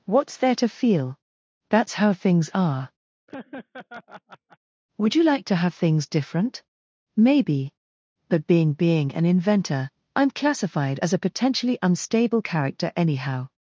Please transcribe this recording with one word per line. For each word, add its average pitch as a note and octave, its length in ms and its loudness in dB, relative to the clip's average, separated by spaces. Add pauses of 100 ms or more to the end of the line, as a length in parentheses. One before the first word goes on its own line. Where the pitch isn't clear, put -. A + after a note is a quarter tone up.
"What's C4 300 0
there C4 200 0
to A#3+ 120 0
feel? D#3+ 500 -2 (520)
That's - 260 0
how G#3 180 2
things F3 400 2
are." C#3 380 -2 (2000)
"Would G#3+ 160 0
you E4 100 4
like C#4+ 220 2
to G3 100 0
have E3+ 180 0
things D#3 340 0
different?" E3 560 -4 (520)
"Maybe. G#3+ 560 2 (560)
But D#3 200 -2
being E3 260 4
being D#3 400 0
an E3 120 -2
inventor, F3 680 0 (240)
I'm C#4 160 2
classified D#3+ 680 -2
as D#3 120 0
a F3 80 -2
potentially B3 600 -2
unstable A3+ 600 0
character D#3 560 -4
anyhow." C3+ 540 -2 (180)